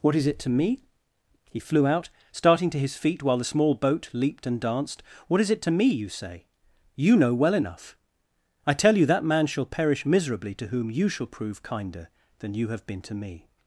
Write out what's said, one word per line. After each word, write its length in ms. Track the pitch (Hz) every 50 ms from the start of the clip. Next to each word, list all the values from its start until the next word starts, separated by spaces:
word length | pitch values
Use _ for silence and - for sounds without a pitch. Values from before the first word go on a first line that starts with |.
"What 140 | - 147 151
is 100 | 160 135
it 140 | 147 143 -
to 100 | - 131
me?" 320 | 120 131 160 208 254 - _ _ _ _ _ _ _ _ _ _ _ _ _ _
he 80 | - 113
flew 260 | - - 160 151 139
out, 240 | 139 151 175 170 - _ _ _ _
starting 380 | - - - 170 170 165 180 170
to 100 | 151 143
his 160 | 139 131 -
feet, 260 | - - 151 180 -
while 160 | 139 135 127
the 80 | 123 120
small 300 | - - 147 151 151 139
boat 360 | - - 135 147 165 - - -
leaped 320 | 120 139 147 147 - -
and 160 | 131 120 117
danced; 400 | 120 117 117 131 143 135 - - - - - - -
"what 140 | _ 165 190
is 80 | 220 190
it 100 | 220 214 -
to 80 | 170
me, 140 | 165 180 226
you 220 | 269 196 113 107
say? 380 | 95 - - 101 90 90 85 _ _ _ _ _ _ _ _ _ _ _
You 220 | - 143 196 247
know 160 | 208 139 120 123
well 220 | 120 143 170 202
enough! 420 | 190 117 87 85 - - - - _ _ _ _ _ _ _ _ _ _ _ _ _ _
I 60 | 147 143
tell 220 | - - 214 220
you, 120 | 202 160
that 160 | 131 170 196 -
man 240 | 160 156 160 156
shall 180 | 147 - 147 127
perish 400 | - - - 160 151 143 - -
miserably 480 | 139 165 196 170 139 117 95 107 101 98
to 120 | - 117
whom 240 | 95 117 123 113 113
you 180 | 110 143 196 196
shall 180 | - - 123
prove 360 | - - - 113 107 101 - -
kinder 460 | - 123 107 101 92 85 87 82 - _ _ _ _ _ _
than 140 | - 107 101
you 140 | 110 117
have 180 | 107 113 107 _
been 160 | - 101 92 -
to 120 | - 110
me!" 320 | 101 101 98 87 80 _ _ _ _ _